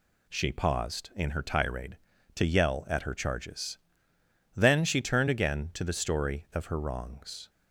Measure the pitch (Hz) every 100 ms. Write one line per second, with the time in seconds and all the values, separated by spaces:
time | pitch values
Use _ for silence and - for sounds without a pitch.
0 | _ _ _ - 73 - 87 62 58 -
1 | - - 76 69 - 78 65 62 60 -
2 | _ _ _ - 85 92 80 67 - 78
3 | - - - 64 - - - - _ _
4 | _ _ _ _ _ - 117 147 165 139
5 | - 123 139 120 80 73 78 - 87 85
6 | - 78 71 69 - 82 - 80 73 64
7 | 60 67 - - - _ _